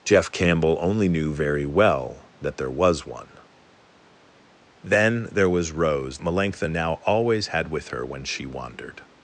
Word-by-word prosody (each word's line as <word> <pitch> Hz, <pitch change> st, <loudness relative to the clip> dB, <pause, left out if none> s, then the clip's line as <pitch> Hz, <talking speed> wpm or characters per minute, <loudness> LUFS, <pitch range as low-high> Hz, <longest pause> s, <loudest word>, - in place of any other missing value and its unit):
Jeff -, -, +4 dB
Campbell 80 Hz, -3 st, +2 dB
only 100 Hz, +3 st, +1 dB
knew 80 Hz, -3 st, 0 dB
very 75 Hz, -1 st, -1 dB
well 65 Hz, -3 st, +2 dB
that -, -, -6 dB
there 65 Hz, -, -5 dB
was 85 Hz, +3 st, +2 dB
one. -, -, -14 dB, 1.5 s
Then 110 Hz, +1 st, +3 dB
there 95 Hz, -2 st, +3 dB
was 85 Hz, -2 st, 0 dB
Rose 70 Hz, -5 st, -2 dB
Melanctha 95 Hz, 0 st, -2 dB
now 80 Hz, -1 st, -2 dB
always 110 Hz, -1 st, +2 dB
had 80 Hz, 0 st, -2 dB
with -, -, -6 dB
her -, -, -7 dB
when 65 Hz, 0 st, -11 dB
she 70 Hz, -, -5 dB
wandered. 65 Hz, -2 st, -13 dB
80 Hz, 150 wpm, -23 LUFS, 70-95 Hz, 1.5 s, Jeff